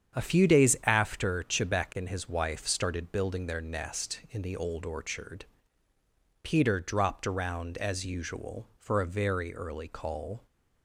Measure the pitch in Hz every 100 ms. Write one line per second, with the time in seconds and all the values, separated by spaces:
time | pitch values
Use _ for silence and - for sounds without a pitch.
0 | _ 131 - 165 190 151 135 - - 110
1 | 107 - 101 90 - - 98 92 85 98
2 | 87 95 - 85 80 78 - - 92 85
3 | 85 101 95 90 87 82 80 80 - -
4 | - - - 110 92 92 87 82 85 78
5 | - - - 85 - _ _ _ _ _
6 | _ _ _ _ - 160 127 95 87 104
7 | 98 - 104 95 90 87 85 85 101 92
8 | 92 87 82 - - 104 - _ - 104
9 | 87 95 101 92 85 82 87 78 82 -
10 | 82 78 78 113 _ _ _ _